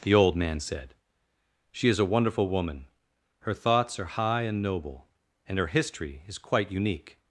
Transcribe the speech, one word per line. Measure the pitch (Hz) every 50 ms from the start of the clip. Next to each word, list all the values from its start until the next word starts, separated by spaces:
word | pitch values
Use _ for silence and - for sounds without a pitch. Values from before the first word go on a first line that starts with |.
| -
"The | 98 101
old | 104 98 90 82
man | 87 85 82 78 76
said, | - - 80 73 67 - _ _ _ _ _ _ _ _ _ _ _ _ _ _ _ _
'She | _ - -
is | 123 107 98
a | 104
wonderful | 87 104 117 117 110 - - 101 90
woman. | 95 95 90 82 73 67 67 - _ _ _ _ _ _ _ _ _ _
Her | - 110 98
thoughts | - - 117 117 120 120 - - -
are | 95
high | 85 - - 110 110 117 120 117
and | 110 107 101
noble, | 101 98 95 87 76 73 67 65 - _ _ _ _ _ _ _ _
and | - 95
her | 95 90
history | 82 - 156 156 - - - 82 73 69 69 -
is | - 101
quite | - - - 127 113 101 92
unique. | 95 95 104 107 90 78 - - - _ _ _